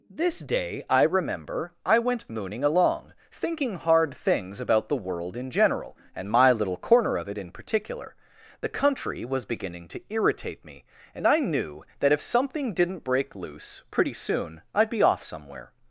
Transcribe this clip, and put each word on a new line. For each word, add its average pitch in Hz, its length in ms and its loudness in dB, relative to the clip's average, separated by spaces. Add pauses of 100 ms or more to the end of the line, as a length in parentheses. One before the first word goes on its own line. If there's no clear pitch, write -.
This 311 300 -2
day, 107 500 -2
I 131 140 6
remember, 143 680 -2 (120)
I 208 140 4
went 240 300 -2
mooning 110 340 -4
along, 143 500 2 (180)
thinking 294 440 -4
hard 165 380 4
things 101 460 0
about 110 280 2
the 147 80 2
world 92 420 -4
in 127 140 -6
general, 127 460 0 (180)
and 95 140 -6
my 123 220 6
little 101 240 0
corner 180 420 2
of 87 120 -4
it 101 80 -6
in 90 140 -8
particular. - 640 -6 (440)
The - 100 -4
country 107 560 -2
was 131 200 -4
beginning 87 440 -6
to - 200 -10
irritate 160 560 -2
me, 71 200 -18 (300)
and 180 120 -2
I 294 120 4
knew 110 460 -4 (140)
that 143 120 4
if 147 100 4
something 269 520 -2
didn't 175 300 -2
break 127 320 -2
loose 80 540 -10
pretty 156 240 0
soon 87 480 -4 (120)
I'd 214 160 2
be 220 120 -2
off 113 220 4
somewhere. 69 480 -12 (180)